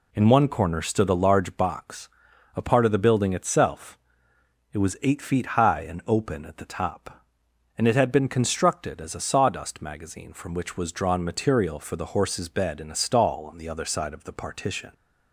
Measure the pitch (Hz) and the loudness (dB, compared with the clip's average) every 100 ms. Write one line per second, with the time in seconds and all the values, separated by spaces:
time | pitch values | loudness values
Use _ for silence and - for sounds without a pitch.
0 | _ - 107 135 143 - 92 80 - - | _ 4 6 8 4 2 0 0 -2 0
1 | 95 90 95 98 90 - 92 - - - | 2 4 4 4 0 -2 -2 -2 -14 -18
2 | - _ _ _ _ - - 123 117 104 | -18 _ _ _ _ -10 2 4 4 4
3 | 113 110 98 90 - 156 107 76 - - | 4 4 2 -2 -2 2 2 0 -18 -20
4 | _ _ _ _ _ _ _ 107 98 - | _ _ _ _ _ _ _ 0 0 0
5 | 143 139 - 135 - - 110 78 80 85 | -2 -2 -2 -2 0 2 2 2 -6 -10
6 | - 110 110 76 80 - 80 - 87 - | 0 0 0 -10 -10 -16 -16 -6 -6 -6
7 | - - _ _ _ _ _ - 117 123 | -20 -20 _ _ _ _ _ 0 2 4
8 | 131 139 135 131 120 - 180 - - 69 | 4 2 2 0 -2 2 2 0 -12 -12
9 | 80 87 - 139 135 85 - - 78 76 | -12 -8 0 2 2 0 -12 -10 -12 -12
10 | 80 - 82 82 - 87 - - 82 - | -14 -16 -16 -14 -8 -6 -6 -4 -6 -2
11 | 92 90 87 - - 131 87 76 - 82 | 0 0 -2 -2 2 2 2 -4 -8 -8
12 | 80 101 95 - 85 - 90 76 78 78 | -2 0 0 -2 -6 -4 -4 -4 -10 -6
13 | - 120 95 69 76 82 80 80 76 - | 2 4 4 0 -12 -12 -8 -6 -4 -4
14 | 76 71 - - 78 - 101 - - _ | -6 -8 -14 -12 -12 -8 -8 -8 -12 _
15 | _ _ _ | _ _ _